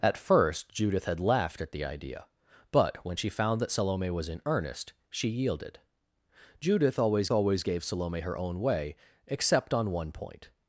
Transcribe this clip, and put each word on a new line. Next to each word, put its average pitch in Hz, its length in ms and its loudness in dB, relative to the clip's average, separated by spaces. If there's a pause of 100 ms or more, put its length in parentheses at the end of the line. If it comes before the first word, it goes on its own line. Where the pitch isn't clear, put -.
At 107 160 2
first 95 520 2
Judith 101 360 0
had 85 140 -2
laughed 98 420 0
at 80 100 -8
the 73 140 -6
idea; 69 400 -10 (460)
but, - 340 2
when 90 120 -4
she 107 120 -2
found 113 320 0
that - 80 -4
Salome 95 400 0
was 85 200 -2
in 82 180 -8
earnest, 101 460 -4 (180)
she - 180 -2
yielded. 117 480 -4 (840)
Judith 156 380 2
always 107 320 4
always 101 340 4
gave 87 220 -2
Salome 87 340 -2
her 85 180 -4
own 90 220 -4
way 85 380 -2 (320)
except - 440 0
on 113 200 0
one 82 180 -2
point. - 400 -14 (180)